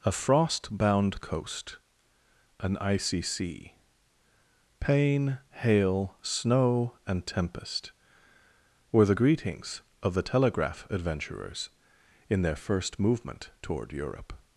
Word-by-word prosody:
A - - +2
frost 155 +5 +3
bound 100 -2 +2
coast, - - -7 0.8
an 95 +1 -2
icy 100 -2 0
sea, 85 -3 -5 1.1
pain, 140 -1 +3
hail, 95 -4 +2
snow 120 0 +2
and 90 -3 -3
tempest, 90 -2 -4 1.0
were 110 -2 +9
the 100 0 +5
greetings 135 +9 +1 0.2
of 100 - +1
the 95 - +2
telegraph 130 +1 +1
adventurers 85 -6 -5 0.6
in 100 -3 +2
their 80 -3 +1
first 95 +4 -3
movement 115 +3 -1
toward - - -7
Europe. - - -9
100 Hz, 105 wpm, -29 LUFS, 95-125 Hz, 1.1 s, were